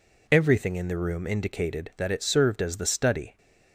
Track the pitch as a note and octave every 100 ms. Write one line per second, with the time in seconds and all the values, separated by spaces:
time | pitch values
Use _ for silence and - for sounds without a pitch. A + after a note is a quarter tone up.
0 | _ _ _ D3+ D3+ A#2+ F#2+ F2+ F2+ F2
1 | F2 E2+ E2+ G#2 G2 - E2+ D#2 E2+ -
2 | F#2 F#2+ - D3 C3 G#2 F2 F2 E2+ -
3 | C3 F2 C#2 _ _ _ _